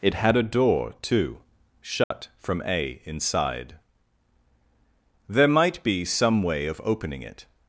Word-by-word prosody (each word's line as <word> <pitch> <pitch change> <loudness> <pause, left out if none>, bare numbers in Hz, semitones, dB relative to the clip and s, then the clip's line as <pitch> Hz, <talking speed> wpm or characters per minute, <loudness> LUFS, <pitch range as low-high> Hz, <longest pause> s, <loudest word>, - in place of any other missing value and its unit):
it 100 - +2
had 110 +1 +3
a 120 - +4
door 120 +3 +1
too, - - 0 0.4
shut - - -3
from - - -3
a 65 -1 -3
inside. 60 -5 -2 1.5
There 140 +8 +6
might 165 +4 +3
be 95 -6 0
some 110 +3 +3
way 80 -5 -2
of 80 0 -6
opening 80 -12 -3
it. - - -15
100 Hz, 135 wpm, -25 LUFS, 80-120 Hz, 1.5 s, There